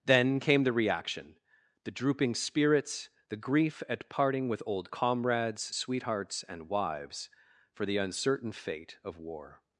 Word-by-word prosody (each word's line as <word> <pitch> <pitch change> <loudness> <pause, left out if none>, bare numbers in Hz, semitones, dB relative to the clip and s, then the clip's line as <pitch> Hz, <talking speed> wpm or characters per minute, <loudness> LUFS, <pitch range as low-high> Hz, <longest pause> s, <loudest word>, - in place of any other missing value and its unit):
Then 130 +1 +7
came 140 -1 +6
the 130 -2 +3
reaction. 115 -3 -1 0.5
The - - -8
drooping 135 -1 +1
spirits, 150 +5 +2 0.2
the 105 - -6
grief 150 +8 +1
at 120 - -4
parting 135 -2 +1
with 110 -3 -3
old 95 -4 -4
comrades, 120 -3 0
sweethearts, 115 -7 -2
and 85 -4 -13
wives, 85 -8 -3 0.4
for 105 - -3
the 100 +1 0
uncertain 110 +5 0
fate - - -9
of - - -9
war. 80 0 -13
120 Hz, 140 wpm, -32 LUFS, 100-135 Hz, 0.5 s, Then